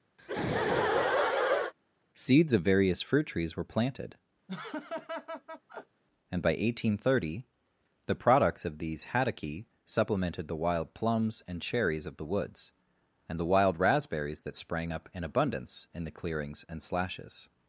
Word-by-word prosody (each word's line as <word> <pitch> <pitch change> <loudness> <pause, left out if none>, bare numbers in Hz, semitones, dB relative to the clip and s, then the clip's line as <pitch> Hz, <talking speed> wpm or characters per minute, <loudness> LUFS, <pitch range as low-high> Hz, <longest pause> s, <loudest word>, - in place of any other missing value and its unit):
Seeds 145 +1 +7
of 110 - +6
various 95 -2 +4
fruit 145 +3 +2
trees 85 - -4
were 85 - -4
planted, 115 - -3 2.1
and - - -2
by - - +3
eighteen 115 0 0
thirty 120 -3 0 0.6
the - - +1
products - - +5
of 75 -3 -6
these 80 -2 -6
haddocky 75 +9 -2 0.2
supplemented 95 -7 0
the 85 - -5
wild 80 -1 -1
plums 110 -1 0
and 85 -2 -7
cherries 80 -1 0
of - - -10
the - - -9
woods - - -3 0.6
and 80 +2 -6
the 85 +1 -1
wild 95 -2 +5
raspberries 80 - +1
that - - -9
sprang 85 -1 -3
up 80 0 -7
in 90 -2 -6
abundance 70 -4 -1
in 85 +1 -7
the 80 - -7
clearings 75 -3 -5
and 80 -2 -10
slashes. 90 0 -4
90 Hz, 130 wpm, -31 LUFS, 80-110 Hz, 2.1 s, Seeds